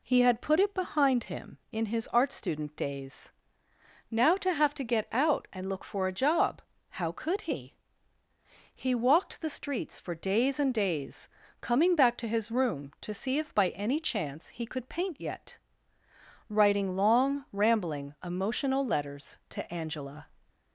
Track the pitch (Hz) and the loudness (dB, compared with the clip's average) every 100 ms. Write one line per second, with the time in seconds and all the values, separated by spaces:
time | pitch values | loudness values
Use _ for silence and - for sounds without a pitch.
0 | _ 247 247 226 - 311 403 - 349 - | _ 4 4 2 2 2 2 0 -2 2
1 | 277 254 - 143 - - _ 214 220 226 | 2 2 -2 -8 -8 -16 _ -4 -2 -2
2 | - 240 185 - - 151 151 - 143 139 | 0 0 0 -2 -4 -2 -4 -4 -4 -4
3 | 135 - - _ _ _ _ _ _ - | -8 -12 -18 _ _ _ _ _ _ -20
4 | _ 220 269 381 370 294 294 - 240 226 | _ 2 4 4 2 2 0 0 0 0
5 | - 226 311 - - 185 190 190 - 196 | 0 0 2 2 -2 -8 -4 -6 -4 -2
6 | 185 185 269 339 147 - _ _ _ - | -2 0 0 2 0 -2 _ _ _ -4
7 | 170 - 302 381 - 160 - _ _ _ | -4 -2 -2 -2 -2 -6 -6 _ _ _
8 | _ _ _ _ _ - _ _ 262 247 | _ _ _ _ _ -20 _ _ -2 2
9 | 240 320 - - 320 - - 262 165 - | 4 4 2 -6 -6 -6 -4 -4 -6 -8
10 | - 165 190 202 262 269 277 233 196 156 | -8 -4 0 2 2 2 0 0 0 -2
11 | 135 - - _ - _ - 247 359 330 | -4 -12 -20 _ -20 _ 0 2 4 6
12 | 247 233 220 226 214 233 262 143 143 _ | 4 2 -2 -2 0 0 0 -2 -8 _
13 | - 208 - 277 311 - 185 - 208 294 | -10 -6 -2 -2 0 2 0 0 -2 0
14 | - 214 147 143 - - 233 262 247 - | -2 -2 -4 -6 -14 -8 -6 -6 -6 -4
15 | 381 - 165 117 - - _ _ _ _ | -4 -4 -6 -6 -12 -18 _ _ _ _
16 | _ - - - _ 208 208 202 196 185 | _ -20 -20 -20 _ 4 4 4 0 2
17 | 208 233 269 285 - 196 214 226 180 147 | 4 4 4 -2 -6 0 4 4 0 -4
18 | 143 - 175 180 196 226 269 269 269 151 | -6 -8 -6 -2 -2 -2 0 0 0 0
19 | 143 143 - - _ - - 175 160 151 | -2 -10 -14 -20 _ -10 -6 -6 -4 -6
20 | 139 147 - - _ _ _ | -8 -10 -16 -20 _ _ _